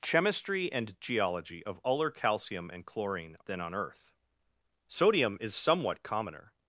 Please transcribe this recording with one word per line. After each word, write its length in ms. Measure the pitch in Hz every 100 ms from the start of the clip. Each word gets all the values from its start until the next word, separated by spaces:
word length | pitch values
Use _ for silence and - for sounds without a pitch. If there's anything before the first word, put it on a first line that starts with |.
CHEMISTRY 720 | - 165 196 196 - 190 180
AND 260 | 131 110 92
GEOLOGY 640 | - 117 95 90 82 85
OF 160 | 104 90
ULLER 240 | 127 139 156
Calcium 640 | - 117 107 - 95 85
and 160 | 90 -
chlorine 500 | 113 101 95 80 80
than 160 | - 92
on 120 | 85
earth, 400 | 95 78 - _ _ _ _ _ _ _ _ _
sodium 500 | - 190 202 117 98
is 140 | 110
somewhat 480 | - - 175 113 85
commoner. 500 | - 107 104 76 - _